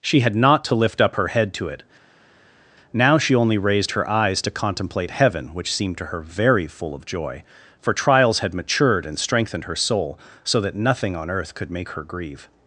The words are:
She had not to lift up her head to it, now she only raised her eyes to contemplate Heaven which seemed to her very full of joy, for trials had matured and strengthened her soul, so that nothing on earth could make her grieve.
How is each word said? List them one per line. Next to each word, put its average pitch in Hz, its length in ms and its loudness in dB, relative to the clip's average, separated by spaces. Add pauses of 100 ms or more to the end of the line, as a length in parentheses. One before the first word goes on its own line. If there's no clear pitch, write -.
She 147 200 4
had 117 140 2
not 135 300 4
to 127 100 0
lift 113 240 0
up 107 180 2
her 92 120 0
head 104 280 0
to 92 120 -6
it, 69 160 -10 (1080)
now 131 260 6
she - 160 2
only 113 240 4
raised 101 320 0
her 95 180 -2
eyes 104 340 0
to - 80 -2
contemplate 95 600 -4
Heaven 87 380 2
which 85 260 -8
seemed 92 240 -4
to 87 80 -8
her 85 140 -8
very 90 480 0
full 76 260 -10
of 71 100 -14
joy, 78 380 -8 (380)
for 117 120 -2
trials 131 460 4
had 90 160 -4
matured 92 500 0
and 76 140 -8
strengthened 113 460 -2
her 82 120 -8
soul, 85 440 -4 (240)
so - 160 0
that 98 160 -4
nothing 107 400 0
on 80 140 -8
earth 92 260 -6
could 82 140 -10
make 90 200 -8
her 78 140 -12
grieve. 76 440 -12 (200)